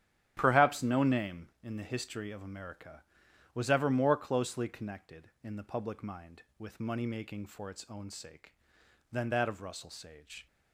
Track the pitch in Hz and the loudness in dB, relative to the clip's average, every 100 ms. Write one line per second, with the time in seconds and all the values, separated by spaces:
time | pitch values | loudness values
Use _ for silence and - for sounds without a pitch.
0 | _ _ _ - 135 127 147 - 120 127 | _ _ _ 2 6 10 8 6 2 4
1 | 139 127 101 87 85 _ 117 107 101 123 | 4 4 0 -8 -14 _ -8 -8 -6 -6
2 | - 113 104 104 98 98 92 85 87 78 | -6 -8 -8 -8 -10 -10 -10 -14 -18 -20
3 | _ _ _ _ _ 123 123 139 143 127 | _ _ _ _ _ -4 4 6 6 4
4 | 135 147 - 127 120 - 117 - 104 98 | 6 4 4 0 0 -2 -6 -4 -8 -8
5 | _ 120 - _ 113 104 104 120 110 104 | _ -20 -20 _ -10 -10 -6 -6 -6 -8
6 | 104 90 85 82 - _ 107 - 113 117 | -10 -10 -14 -20 -20 _ -14 -8 -4 -2
7 | 117 110 107 104 98 - 98 95 - 104 | -4 -4 -8 -10 -10 -10 -12 -12 -14 -12
8 | 101 - 82 80 - _ _ _ _ _ | -12 -12 -16 -20 -20 _ _ _ _ _
9 | _ 120 117 120 117 98 98 - 85 - | _ -4 0 2 2 -2 -12 -12 -14 -16
10 | 85 76 73 - - _ _ | -16 -20 -18 -18 -18 _ _